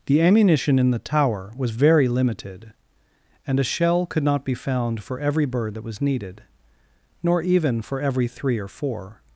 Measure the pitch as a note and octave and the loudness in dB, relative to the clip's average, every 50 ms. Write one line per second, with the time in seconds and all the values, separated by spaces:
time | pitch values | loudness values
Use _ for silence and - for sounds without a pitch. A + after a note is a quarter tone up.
0 | _ - C#3 D#3 E3 F3 G3+ A3+ G#3+ F#3+ E3 C#3 - D3 C3+ C3 B2+ B2+ B2 A#2 | _ 2 2 4 6 6 6 6 6 6 4 4 4 2 4 4 4 2 2 0
1 | _ - D3+ D3+ C#3+ B2+ A2 F#2+ F#2+ G2 A2 C3+ C3+ A#2 A2 A2+ C#3 D#3 E3 D#3 | _ -2 0 0 2 2 0 -4 -8 -12 -6 -4 -4 -4 0 2 4 6 6 6
2 | C3+ B2 A#2+ B2+ B2+ B2 A2 - - G2 F#2 F#2 A2 A2 - _ _ _ _ _ | 4 2 2 0 0 0 -2 -4 -10 -12 -12 -14 -16 -20 -20 _ _ _ _ _
3 | _ _ _ _ _ _ _ _ _ - C3+ C3+ C3 - - - E3+ E3+ F3 F3 | _ _ _ _ _ _ _ _ _ -2 -2 -2 0 -2 -2 0 0 2 2 0
4 | F3+ - - D#3+ C#3+ D3 C#3+ C#3 - - B2+ - - C#3 C3 B2+ A#2+ A#2 A2+ A2 | -2 -2 -2 -2 0 0 0 0 -2 -4 -6 -4 -4 -4 -2 -2 -2 -2 -4 -6
5 | - - C3 - D3 C#3+ C#3+ D#3 D3+ C3 A#2+ B2 A2+ A2 G#2 A2 A2 A2+ G#2+ - | -6 -8 -8 -4 -4 -2 0 0 -2 0 -2 -4 -4 -4 -6 -8 -10 -10 -6 -2
6 | C#3 C#3+ C3+ A#2+ G#2 F#2+ F#2 - - _ _ _ _ _ _ _ _ _ _ _ | -2 -2 -2 -2 -6 -8 -12 -16 -20 _ _ _ _ _ _ _ _ _ _ _
7 | _ _ _ _ - E3+ F3 F3 - F3+ F3+ F3+ D#3 C#3 A#2 A2+ A2 - C3+ C3+ | _ _ _ _ -2 0 0 0 0 2 0 2 2 0 -2 -2 -4 -6 -6 -2
8 | C#3+ C#3 B2+ B2+ B2 A#2 - - - C3+ B2 G#2+ G2 G2 - - D3+ C#3 A#2 F#2+ | -2 -2 0 0 -2 -2 -4 -4 -2 -2 -2 -2 -4 -8 -10 -6 -6 -6 -6 -6
9 | F#2 G2 G#2+ _ _ _ _ | -10 -12 -16 _ _ _ _